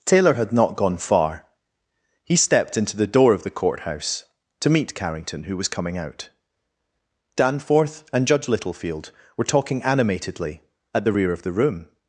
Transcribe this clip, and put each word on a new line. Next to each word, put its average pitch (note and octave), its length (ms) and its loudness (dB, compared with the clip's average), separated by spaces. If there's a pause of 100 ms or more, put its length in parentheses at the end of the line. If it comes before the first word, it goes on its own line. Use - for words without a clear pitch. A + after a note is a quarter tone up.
Taylor F#3 280 6
had A2 180 -2
not A2+ 240 4
gone F#2 220 0
far. D#2+ 480 0 (760)
He E3+ 120 0
stepped - 420 2
into G#2 200 -4
the G#2 100 0
door B2+ 260 6
of F#2 100 -2
the G2 60 -6
courthouse, - 760 -6 (340)
to D3+ 100 0
meet D#3 260 0
Carrington, D#2+ 480 -8
who F#2 140 -8
was F#2+ 100 -6
coming F2 300 -6
out. D#2 320 -10 (1040)
Danforth C#3+ 680 0 (100)
and B2+ 140 2
Judge C#3+ 200 2
Littlefield F2 640 -4 (260)
were - 60 -2
talking C#3 400 0
animatedly F#2+ 760 -2 (320)
at G#2 120 -2
the G#2+ 100 2
rear G2 220 2
of E2+ 100 -6
the F#2 100 -4
room. F#2 360 -2 (200)